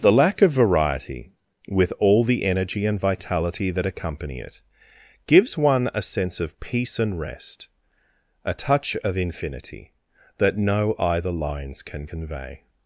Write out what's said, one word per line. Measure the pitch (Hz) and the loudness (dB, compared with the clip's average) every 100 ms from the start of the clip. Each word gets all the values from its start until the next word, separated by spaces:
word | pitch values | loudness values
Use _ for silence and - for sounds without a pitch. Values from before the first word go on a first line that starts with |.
The | 104 | 6
lack | 113 170 - | 6 4 4
of | 185 | 2
variety, | 135 110 85 76 67 - 65 - _ _ _ - | 4 4 4 2 -2 -6 -12 -12 _ _ _ -4
with | 95 90 - | 2 2 4
all | 101 107 | 4 6
the | 117 123 | 4 0
energy | 95 92 95 104 | 0 0 -2 -2
and | 104 104 | -2 0
vitality | 98 92 - 87 85 - 98 | -2 -2 -2 -2 -2 -2 -2
that | 90 | -2
accompany | 95 - 82 76 73 64 | -4 -4 -8 -6 -8 -8
it, | 50 - _ _ _ _ - _ - | -12 -16 _ _ _ _ -20 _ 6
gives | 170 240 - | 6 6 0
one | 147 131 123 | 2 2 0
a | - | -2
sense | - - 92 - | -2 -2 -2 -2
of | 82 _ | -6 _
peace | - 120 123 - | -4 -4 -2 -2
and | 110 87 | -2 -2
rest, | 71 62 - - - _ _ _ _ _ _ _ | -6 -8 -14 -14 -20 _ _ _ _ _ _ _
a | - | -6
touch | - - 139 - - | -4 0 0 0 -4
of | 101 92 | -2 -2
infinity | 90 - 80 62 - 53 53 _ _ _ _ - | -2 -4 -8 -8 -14 -18 -18 _ _ _ _ 2
that | 101 95 | 2 2
no | 101 104 107 - | 0 2 0 0
either | 87 85 87 | 0 0 -2
lines | 85 73 71 69 67 | -2 -4 -4 -8 -12
can | - 76 | -12 -10
convey. | 73 82 78 73 65 67 _ _ | -8 -10 -8 -8 -10 -14 _ _